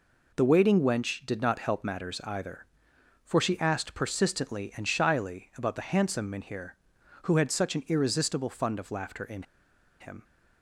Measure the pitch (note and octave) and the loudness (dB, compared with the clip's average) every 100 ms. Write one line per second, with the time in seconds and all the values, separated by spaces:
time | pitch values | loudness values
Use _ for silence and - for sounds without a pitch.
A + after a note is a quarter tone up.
0 | _ _ _ - B2+ E3 G3 G3 C3 A#2+ | _ _ _ 2 6 8 8 6 6 2
1 | A#2+ - C3+ A2+ A#2+ A2 - G#2 G#2 F#2 | -2 -6 -4 0 0 0 -2 -2 -2 -6
2 | F2+ - G#2+ G2+ F#2 F2+ - _ _ _ | -8 -8 -6 -6 -8 -14 -20 _ _ _
3 | _ _ _ E3+ - F3+ D#3+ D3+ - - | _ _ _ 2 2 0 0 0 -4 -4
4 | C3+ - G3 - C#3 G#2+ G2+ - G#2+ - | -4 0 0 0 -6 -6 -8 -6 -4 0
5 | D#3+ D3 F#2+ F#2 - - A#2 - - F#3+ | 2 2 -2 -10 -14 -4 -4 -4 -2 2
6 | G3 - G2+ G2 - G2 F2+ - _ _ | 2 0 -4 -6 -8 -10 -10 -16 _ _
7 | _ - - D#3 C#3+ - F3+ D#3 - D#3+ | _ -10 2 2 2 0 0 -2 0 2
8 | C3 A2+ D3+ D3 B2+ - A#2 G#2 F#2+ G2+ | 2 0 -2 -2 -4 -2 -2 -2 -6 -6
9 | F#2 - G2+ G2+ F2+ _ _ _ _ _ | -6 -10 -10 -10 -12 _ _ _ _ _
10 | - G2 _ _ _ _ | -16 -16 _ _ _ _